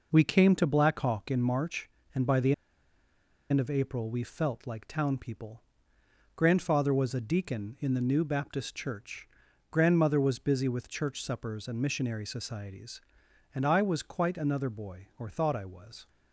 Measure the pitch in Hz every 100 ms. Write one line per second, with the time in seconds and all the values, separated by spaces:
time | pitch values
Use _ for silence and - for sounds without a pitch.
0 | _ 156 151 - 190 185 156 147 151 -
1 | 131 107 - 127 123 127 165 - - _
2 | _ 135 127 131 127 143 _ _ _ _
3 | _ _ _ _ _ 139 127 139 131 127
4 | 113 120 117 - 156 117 - 113 - 156
5 | 147 135 - 110 107 110 _ _ _ _
6 | _ _ _ - 165 180 - 147 143 135
7 | 131 131 110 180 - 113 101 - 143 127
8 | 123 139 151 143 143 143 - - 143 104
9 | - - - _ _ _ _ 160 165 175
10 | 156 147 139 123 - 135 131 123 - -
11 | 143 - - 123 117 107 113 117 143 -
12 | 127 110 104 120 - 110 101 98 110 -
13 | _ _ _ _ _ 135 143 175 202 156
14 | - - 175 180 147 143 135 107 101 92
15 | 98 _ 113 - 156 123 95 90 104 -
16 | - _ _